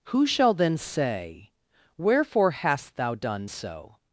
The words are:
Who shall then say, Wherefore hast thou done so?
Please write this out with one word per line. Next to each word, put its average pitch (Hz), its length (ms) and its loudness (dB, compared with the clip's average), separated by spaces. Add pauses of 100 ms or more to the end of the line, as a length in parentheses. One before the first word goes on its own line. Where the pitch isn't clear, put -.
Who 269 200 2
shall 254 300 2
then 165 220 2
say, 104 720 -6 (440)
Wherefore 214 560 2
hast 143 440 -2
thou 120 180 -2
done 104 360 -4
so? 82 500 -14 (160)